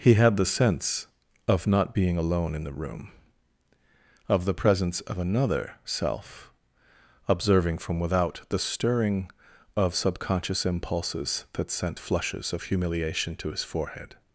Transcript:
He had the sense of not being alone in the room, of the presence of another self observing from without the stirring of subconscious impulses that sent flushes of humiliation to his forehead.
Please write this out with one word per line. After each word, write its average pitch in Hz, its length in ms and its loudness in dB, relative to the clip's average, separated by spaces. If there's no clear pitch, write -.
He 120 140 8
had 110 200 6
the 92 120 2
sense - 580 0
of 95 200 2
not 98 260 2
being 90 240 2
alone 82 400 0
in 78 80 -6
the 71 80 -8
room, 71 400 -10
of 90 160 2
the 95 80 2
presence 92 480 2
of - 160 -8
another 90 560 0
self - 680 -6
observing 90 520 4
from 85 200 -4
without 85 480 0
the 95 120 -2
stirring 107 720 0
of 92 200 2
subconscious 92 720 -2
impulses 85 880 -4
that - 180 -4
sent - 280 -4
flushes - 540 -4
of 85 120 -6
humiliation 85 760 -2
to 78 140 -6
his - 120 -6
forehead. - 520 -8